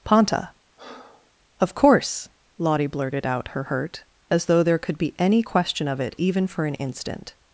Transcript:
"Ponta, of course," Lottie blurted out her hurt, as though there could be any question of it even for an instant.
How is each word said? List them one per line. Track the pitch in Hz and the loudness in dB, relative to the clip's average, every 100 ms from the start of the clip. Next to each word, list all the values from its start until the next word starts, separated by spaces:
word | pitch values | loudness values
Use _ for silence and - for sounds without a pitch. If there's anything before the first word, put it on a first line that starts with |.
"Ponta, | - 214 214 - - _ _ _ - - - _ _ _ _ _ | 4 4 4 0 -6 _ _ _ -20 -20 -20 _ _ _ _ _
of | 185 | -4
course," | - 285 202 - - - _ _ - | 4 6 6 2 -10 -14 _ _ -4
Lottie | 165 151 143 | 0 0 0
blurted | 143 135 139 131 | -2 -4 -4 -4
out | 127 - 135 | -6 -6 -8
her | |
hurt, | 135 131 151 - _ _ _ | -6 -6 -6 -12 _ _ _
as | 170 - | -2 4
though | 170 | 4
there | 170 165 | 4 0
could | - 151 | -2 -4
be | 180 - | -4 0
any | 185 226 | 2 2
question | 226 180 175 - 147 | 2 0 0 -4 -4
of | 135 | -4
it | 127 - | -6 -2
even | 185 190 190 | 0 0 -2
for | - | -2
an | 151 | -4
instant. | 139 135 123 - 90 - _ _ | -4 -8 -8 -10 -10 -12 _ _